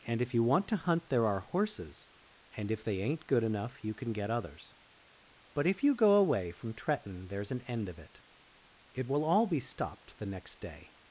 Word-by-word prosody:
And 115 +1 -1
if 125 +1 -1
you 115 -1 +5
want 135 +12 +4
to 220 - +3
hunt 170 -4 0
there 120 -4 +4
are 100 -3 +1
horses, 180 - -3 0.5
and 105 0 -3
if 110 -1 -2
they 105 -4 -1
ain't 150 +10 -2
good 120 -4 +4
enough 115 +4 -3
you 110 0 -2
can 115 +1 -4
get 105 0 -3
others. 120 -1 -5 0.8
But 145 +2 +1
if 190 +5 +1
you 285 -1 +6
go 215 -4 +7
away 145 - +4
from 110 +6 -7
Tretton 100 -9 -3
there's 100 +1 -4
an 125 -1 -2
end 115 -6 -3
of 85 - -11
it. - - -17 0.7
It 130 -1 -3
will 145 +3 +1
all 175 +9 +5
be 170 -9 0
stopped - - -6
the 105 - -6
next 95 -2 -7
day." - - -11
120 Hz, 210 wpm, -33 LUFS, 105-155 Hz, 0.8 s, go